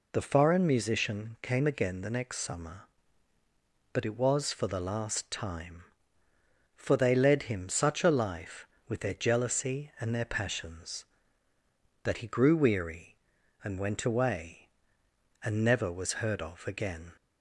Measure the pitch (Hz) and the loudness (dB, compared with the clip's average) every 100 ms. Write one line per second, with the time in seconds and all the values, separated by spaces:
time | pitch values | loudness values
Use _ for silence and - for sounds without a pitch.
0 | _ - - 139 151 180 180 123 110 110 | _ -4 4 6 6 6 4 2 2 -2
1 | - 101 110 113 - 127 151 135 92 92 | -2 -4 -8 -12 -2 0 0 0 -2 -2
2 | 101 123 123 - - 85 85 95 - _ | -4 -4 -6 -8 -8 -8 -10 -14 -20 _
3 | _ _ _ _ _ _ _ _ _ - | _ _ _ _ _ _ _ _ _ -4
4 | 110 107 131 143 143 - 107 95 90 107 | -4 0 2 2 -2 -4 -2 -2 -2 -4
5 | 107 - - - 104 82 85 82 - _ | -4 -6 -8 -8 -6 -6 -10 -16 -20 _
6 | _ _ _ _ _ _ _ _ - 139 | _ _ _ _ _ _ _ _ 0 4
7 | 127 127 139 143 - 104 92 - 147 - | 6 6 6 4 2 -6 -4 0 0 4
8 | 180 139 107 82 - - - _ - 107 | 4 4 0 -4 -12 -18 -20 _ -10 -4
9 | 101 92 117 120 123 - 131 135 147 - | -4 -2 2 2 0 -2 -4 -6 -8 -8
10 | 113 117 117 - 95 - 82 80 - - | -4 -2 -2 -4 -4 -6 -10 -14 -12 -14
11 | - _ _ _ _ _ _ _ _ _ | -14 _ _ _ _ _ _ _ _ _
12 | - 92 110 - 135 165 135 98 85 82 | -4 -4 -4 4 6 6 4 4 -4 -10
13 | - _ _ _ _ _ 110 92 101 104 | -18 _ _ _ _ _ -8 -4 -2 -2
14 | 123 113 127 92 82 - _ _ _ _ | -2 0 0 -2 -8 -20 _ _ _ _
15 | _ _ _ _ 113 107 113 123 95 87 | _ _ _ _ -4 2 2 2 0 -4
16 | 90 - 110 101 80 82 - 98 101 82 | -6 -4 -4 -4 -6 -8 -10 -6 -6 -6
17 | 85 - _ _ | -14 -20 _ _